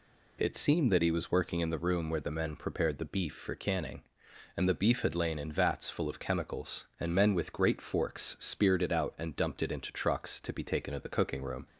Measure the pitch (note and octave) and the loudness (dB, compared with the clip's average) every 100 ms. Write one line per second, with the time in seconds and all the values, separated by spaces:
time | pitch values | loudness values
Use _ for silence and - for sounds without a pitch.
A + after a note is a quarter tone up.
0 | _ _ _ - - - - E3+ C3 F#2 | _ _ _ -4 -2 2 4 4 4 4
1 | E2 E2 - F#2 F2 E2+ E2 E2+ F2 F2 | 4 2 2 2 2 0 0 0 0 0
2 | D#2+ D#2+ D#2 D#2 D#2+ D#2 - D2+ E2 D2 | 0 -2 -2 -2 -4 -4 -6 0 0 0
3 | D#2 F#2+ E2 - - - - F#2+ D2 - | -4 -2 -2 -4 -8 -4 -2 -2 -4 -10
4 | _ _ - - - - F#2 E2 G#2 A#2+ | _ _ -20 -20 -12 0 0 4 2 2
5 | G2 E2 E2+ D#2 D2+ D#2+ F2 D#2+ - - | 0 0 -2 -2 -4 0 0 2 -2 0
6 | D2+ - - F#2 D#2+ C2 C#2+ - - _ | -4 -4 -2 -2 -2 -6 -4 -6 -6 _
7 | E2 F2+ G#2 F#2 D#2+ - F#2+ - - F2 | -2 4 4 2 -2 2 2 2 -2 -2
8 | D2+ - - - - - G2 F#2 F2 E2+ | -2 0 -2 0 2 4 4 4 2 0
9 | D2+ - E2 D2+ E2 - D2+ D2 - - | -2 -4 -8 -2 -2 0 -4 -4 -6 -4
10 | E2 C#2+ - - - - D2+ D#2 - C#2+ | -2 0 -2 -4 -6 -6 -2 -2 -2 -6
11 | - - F#2+ C2+ C2 B1+ - | -4 -2 -2 -2 -6 -8 -10